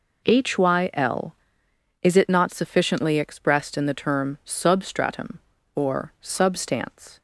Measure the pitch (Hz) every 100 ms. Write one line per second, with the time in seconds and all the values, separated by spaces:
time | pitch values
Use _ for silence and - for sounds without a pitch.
0 | _ _ - 240 254 - 180 175 185 -
1 | 127 - 170 _ _ _ _ _ _ _
2 | 180 180 185 185 175 - 165 180 175 175
3 | 160 151 147 - - 143 - - 143 143
4 | 151 139 135 143 - - 170 190 - -
5 | - - - - _ _ _ - 139 135
6 | - _ - - 190 180 - 123 - _
7 | - -